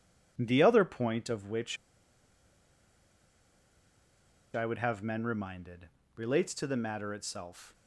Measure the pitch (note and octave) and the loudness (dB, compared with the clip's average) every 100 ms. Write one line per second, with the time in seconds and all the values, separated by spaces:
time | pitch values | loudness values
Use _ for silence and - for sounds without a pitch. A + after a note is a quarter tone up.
0 | _ _ _ - A2+ B2+ G3 A#3 F3+ - | _ _ _ -6 2 8 8 8 4 0
1 | A#2 A#2 - A2 G2+ A2+ A#2 - _ _ | -2 -2 -2 -4 -2 -4 -4 -10 _ _
2 | _ _ _ _ _ _ _ _ _ _ | _ _ _ _ _ _ _ _ _ _
3 | _ _ _ _ _ _ _ _ _ _ | _ _ _ _ _ _ _ _ _ _
4 | _ _ _ _ _ A#2+ A2+ A2 A#2+ G#2+ | _ _ _ _ _ -4 -2 0 0 0
5 | A2+ A2+ A#2 A2 F#2+ F#2 F2+ F2 F2 _ | -4 -2 -2 -2 -6 -10 -14 -16 -20 _
6 | _ - A2+ C#3+ - - D3 B2+ A2 G#2+ | _ -10 0 0 0 -4 -2 -2 -2 -4
7 | G#2 G#2 - G#2+ F2 - - - | -6 -8 -8 -10 -12 -14 -20 -20